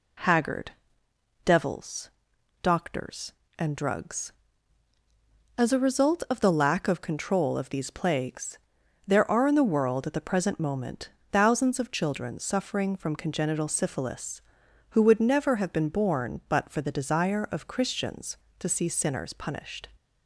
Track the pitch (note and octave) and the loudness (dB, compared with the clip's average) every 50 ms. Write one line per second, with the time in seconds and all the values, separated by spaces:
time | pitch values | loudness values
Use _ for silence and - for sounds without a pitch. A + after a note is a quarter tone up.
0 | _ _ _ - - F#3 E3+ D#3+ D3 - - - - - - _ _ _ _ _ | _ _ _ -4 2 4 4 4 2 -2 -6 -8 -8 -12 -16 _ _ _ _ _
1 | _ _ _ _ _ _ _ _ _ - F3 D#3+ - C#3 F2 - - - - - | _ _ _ _ _ _ _ _ _ 4 4 6 4 0 -6 -6 -12 -12 -12 -12
2 | - - _ _ _ _ _ _ _ _ _ _ - F3+ E3+ E3 _ - - - | -14 -14 _ _ _ _ _ _ _ _ _ _ 0 2 2 2 _ -8 -10 -10
3 | - - - - - - _ _ _ _ _ - E3 D3+ D3 - D3 C3+ G#2 F2 | -10 -10 -14 -14 -14 -14 _ _ _ _ _ -4 -4 -4 -4 -2 -4 -4 -4 -4
4 | - - - - - - _ _ _ _ _ _ _ _ _ _ _ _ _ _ | -8 -10 -10 -10 -10 -10 _ _ _ _ _ _ _ _ _ _ _ _ _ _
5 | _ _ _ _ _ _ _ _ _ _ _ - A#3+ A3+ C4+ B3+ C4 C4+ B3+ - | _ _ _ _ _ _ _ _ _ _ _ 0 2 2 4 2 2 2 4 4
6 | C4+ D4 E4+ - - _ B3 - - G3 E3+ D3+ C#3+ C#3 D#3+ F#3+ - - F3+ - | 4 4 2 0 -2 _ -2 2 4 4 6 6 4 4 2 2 0 -2 -2 -2
7 | - - D#3+ D3 - - G3+ F#3 D#3 B2+ B2+ C3 C3 - - C3+ C3 - _ - | -2 -6 -6 -6 -2 0 0 2 2 2 0 -2 -4 -4 -6 -6 -6 -6 _ -2
8 | - F3+ D#3 C3 B2+ B2+ - - - - - - _ _ _ _ _ _ _ _ | 0 0 0 0 -2 -4 -8 -12 -14 -14 -14 -16 _ _ _ _ _ _ _ _
9 | _ - F#3+ G#3 - - G#3 A3+ C4 C#4+ D4 D4+ C#4 G#3+ D#3 D3 C3+ B2+ B2+ C3+ | _ 2 4 4 4 4 2 2 4 4 4 4 4 4 2 2 2 2 0 -2
10 | - D#3 - D#3 - - - F#3 F3 G3+ - - D#3+ C#3+ C#3 C3 B2 - - - | -4 -4 -6 -6 -4 0 0 0 0 0 -2 0 -2 -2 -2 -4 -6 -8 -10 -12
11 | - - _ _ _ _ - G3+ G3+ A3+ A#3+ A#3+ C4 B3+ B3+ - A#3+ - - - | -14 -18 _ _ _ _ 2 4 6 6 4 4 2 0 0 0 -4 -4 -2 -2
12 | F3 D3+ C3+ - A#2+ B2 - - - - - G3 - - - G3+ G3 G3 G3 - | -2 -2 -2 -2 -6 -8 -8 -8 -6 -2 -2 -2 -2 -2 -4 -2 -2 -2 -4 -4
13 | - E3 D3+ - - D#3+ D3 - D#3 D3+ D#3 D3+ D#3 D3+ - - F#3 F3+ - - | -4 -4 -4 -2 -4 -4 -2 -2 -2 0 0 -2 -2 -2 0 -2 -2 -2 -2 -4
14 | C3 A#2+ - - - - - - _ _ _ _ _ _ _ _ _ _ - A3+ | -4 -4 -6 -8 -12 -14 -14 -16 _ _ _ _ _ _ _ _ _ _ 2 6
15 | G#3+ A3 A3+ G#3+ A3+ A#3 C4+ C#4+ - D4 B3+ G3+ G3+ E3+ - E3 D#3 D3+ - G3+ | 8 8 6 6 6 2 2 2 2 0 0 0 -2 -2 0 0 -2 0 0 0
16 | G#3+ G3 D#3+ C3 A#2+ A2+ C#3+ - _ _ D#3+ C#3+ - - - E3 C#3+ D3 C#3 D3 | 0 2 0 0 -2 -4 -6 -10 _ _ 0 0 0 -2 -6 -4 -4 -2 -4 -4
17 | C3+ - D#3 D#3+ F3 F#3+ G3+ G#3 - - - D#3+ - - - - B3+ - - - | -2 0 0 0 2 0 0 -2 -4 -4 -6 -8 -8 -6 -2 -2 -2 -2 -2 -6
18 | - G2+ - - - - - _ _ _ _ _ - F3 - - E3+ E3+ - - | -6 -6 -8 -10 -12 -12 -14 _ _ _ _ _ -6 -4 -2 -2 -2 -2 -2 -2
19 | - D#3+ C3+ G2 D#2+ - - - - E3 C#3+ - - - - - - - - _ | -2 -2 -2 -4 -8 -10 -12 -10 -8 -8 -8 -8 -10 -14 -14 -14 -16 -18 -20 _
20 | _ _ _ _ _ | _ _ _ _ _